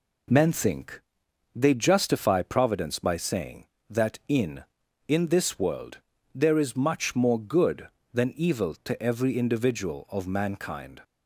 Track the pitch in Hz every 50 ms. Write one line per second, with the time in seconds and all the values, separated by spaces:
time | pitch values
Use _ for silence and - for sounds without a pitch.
0 | _ _ _ _ _ - 123 139 156 170 - - - 104 78 67 - - - -
1 | _ _ _ _ _ _ _ _ _ _ _ 117 127 143 139 117 - 156 185 196
2 | - - 143 - - 110 95 92 90 _ - 127 127 117 104 90 85 76 - -
3 | - 92 87 85 - - 113 95 76 62 62 62 - _ _ _ _ _ 104 110
4 | 110 107 - - _ - 143 135 101 80 69 69 - _ _ _ _ _ _ _
5 | _ - 147 165 175 160 170 180 175 - - - - - - 64 60 58 - -
6 | _ _ _ _ _ _ _ 135 156 160 156 156 147 127 - 127 135 156 170 -
7 | - - - 127 123 123 120 113 107 101 - 175 170 98 73 69 - - _ _
8 | _ _ - 120 123 127 - - 165 175 151 113 101 82 73 - _ - 123 -
9 | - 120 120 113 127 131 113 123 120 117 120 113 117 131 120 113 101 87 73 69
10 | - _ - 101 90 92 95 98 101 101 98 - - - 80 71 65 65 65 -
11 | - _ _ _ _